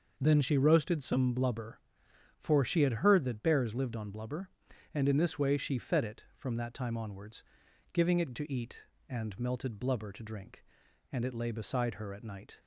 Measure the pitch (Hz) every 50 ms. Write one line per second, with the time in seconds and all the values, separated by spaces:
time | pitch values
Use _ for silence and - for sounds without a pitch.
0 | _ _ _ _ 135 151 151 151 135 - 151 135 131 151 160 160 - - 175 151
1 | - - - 131 127 127 120 123 131 127 110 113 107 110 - _ _ _ _ _
2 | _ _ _ _ - _ _ _ - - 151 143 131 - - 175 143 135 123 110
3 | 147 208 202 185 131 127 117 107 - 165 156 139 127 113 104 123 135 120 113 113
4 | 107 104 101 107 110 110 139 170 190 - _ _ _ _ - - - _ - 147
5 | 135 139 139 143 170 165 - - 143 135 143 139 - - 139 120 - - 185 156
6 | 120 107 113 - - - _ _ - 131 117 113 117 117 - - 131 120 113 113
7 | 113 107 98 98 104 110 - - _ _ _ _ _ _ _ _ _ _ - 170
8 | 165 170 180 175 170 139 123 - 147 - 139 123 117 120 - - - _ _ _
9 | _ - 131 117 110 107 101 98 120 123 127 123 - 127 110 101 123 131 131 107
10 | 107 104 95 - 113 104 110 104 95 - - - _ _ _ _ _ _ _ _
11 | _ _ - 123 117 127 120 113 120 120 113 113 107 - - 127 120 120 113 -
12 | 110 101 98 104 110 110 98 98 107 - - - _